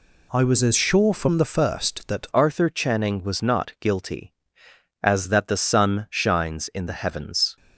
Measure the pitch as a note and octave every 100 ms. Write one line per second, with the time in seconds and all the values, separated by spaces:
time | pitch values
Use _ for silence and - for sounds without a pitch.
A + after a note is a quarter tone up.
0 | _ _ _ B2 B2+ B2 B2 A#2 - F#3+
1 | G#3+ F#3+ - E3 D#3 - C3 - - -
2 | - G2+ - A#2+ D3+ - E3+ - C3 A2
3 | G#2+ G2+ F#2 F#2+ A2+ A#2 - _ G#2+ F#2+
4 | - E2 - _ _ _ - _ _ _
5 | G#2 G2 F#2 G#2 - G#2 - A2+ G2+ G2+
6 | G#2+ - G#2+ F2 E2 D#2+ - G2 F2 -
7 | F#2 D2+ D2 - - - _